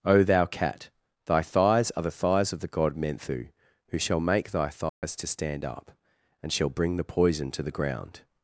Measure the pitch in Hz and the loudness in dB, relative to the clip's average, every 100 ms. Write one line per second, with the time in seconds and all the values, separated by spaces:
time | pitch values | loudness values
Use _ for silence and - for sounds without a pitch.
0 | 98 98 98 92 87 - 80 - - _ | 6 6 6 4 2 0 -4 -4 -20 _
1 | _ _ - 80 82 95 98 113 117 - | _ _ 0 0 2 4 6 4 2 -2
2 | 82 - 90 95 98 85 80 - 78 76 | -6 -2 2 2 0 -4 -6 0 0 0
3 | 76 65 - 65 60 _ _ _ _ - | -4 -4 -6 -6 -6 _ _ _ _ -6
4 | - 85 85 101 - 90 76 - 80 _ | -2 0 2 0 0 -4 -4 -4 -8 _
5 | 82 - - - 78 73 71 60 - _ | -10 -8 -10 -6 -6 -4 -6 -10 -16 _
6 | _ _ _ _ 80 - 73 67 85 87 | _ _ _ _ -8 -2 -2 0 -2 -2
7 | 82 - 90 76 69 - 71 - 71 60 | -4 2 2 2 -6 -6 -8 -4 -4 -4
8 | 50 - _ _ | -10 -18 _ _